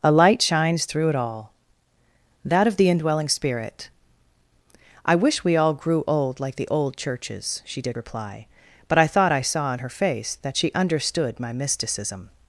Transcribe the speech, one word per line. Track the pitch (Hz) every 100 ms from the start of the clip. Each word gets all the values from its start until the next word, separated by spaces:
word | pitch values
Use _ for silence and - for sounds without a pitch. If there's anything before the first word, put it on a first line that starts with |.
A | 160
light | 156 180 233
shines | - 156 160 170
through | - 151 160
it |
all | 143 117 110 107 _ _ _ _ _ _ _ _ _
that | - 175 226
of | 196
the | 190
indwelling | 170 156 156 151
spirit. | - 143 120 110 - - _ _ _ _ _ _ _ _ _ _ -
I | -
wish | 170 262 -
we | 180
all | 165 156
grew | 147 160 160 -
old | 151 135 131
like | 135
the | - -
old | 151 139 -
churches." | 147 123 - 98 - -
She | - -
did | 123
reply, | 117 - 113 107 104 - _ _ _ _
but | 160
I | 160
thought | 202 185
I | 143
saw | 127 165 139
in | 123
her | 127
face | - 196 117 107 -
that | 139 -
she | 170
understood | 165 185 156 - - 135 110
my | 120
mysticism. | 120 139 - 120 - 104 98 85 _